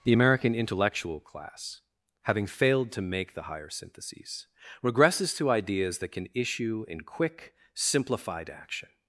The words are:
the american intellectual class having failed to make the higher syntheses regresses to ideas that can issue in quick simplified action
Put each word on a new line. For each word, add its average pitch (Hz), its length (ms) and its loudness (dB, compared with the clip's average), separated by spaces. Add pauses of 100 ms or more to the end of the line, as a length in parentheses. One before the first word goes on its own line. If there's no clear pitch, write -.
the 120 100 6
american 123 440 6
intellectual 98 640 -2
class - 600 -16 (400)
having 104 240 0
failed 131 460 2
to 104 100 -6
make 92 320 -4
the 78 100 -10
higher 78 260 -10
syntheses - 760 -14 (360)
regresses 147 540 4
to 143 120 2
ideas 95 480 0
that 92 120 -6
can - 240 -8
issue 113 540 -4
in 82 140 -10
quick - 520 -6 (200)
simplified 92 760 -2
action - 400 -12 (180)